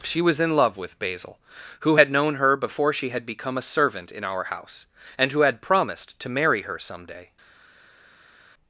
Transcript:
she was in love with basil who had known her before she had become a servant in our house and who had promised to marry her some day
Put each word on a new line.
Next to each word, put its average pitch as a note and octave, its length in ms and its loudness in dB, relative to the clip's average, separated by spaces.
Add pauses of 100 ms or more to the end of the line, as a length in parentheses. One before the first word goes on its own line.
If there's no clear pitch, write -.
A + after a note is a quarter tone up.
she - 180 -2
was E3 180 2
in E3 160 2
love A#2 220 4
with F#2 200 -10
basil F#2 400 -8 (440)
who D3+ 160 4
had D3 160 6
known C#3+ 240 2
her C3+ 200 4
before C#3 380 -2
she C#3 160 -4
had A#2+ 160 -6
become B2+ 320 -6
a B2+ 100 -6
servant G2+ 440 0
in G#2 120 -10
our F#2+ 220 -4
house - 400 -12 (320)
and C3 140 2
who D3 100 2
had C3+ 200 2
promised D#3 600 -2
to - 80 -8
marry C3 340 0
her F2 160 -10
some F2 260 -14
day F2 260 -18 (1400)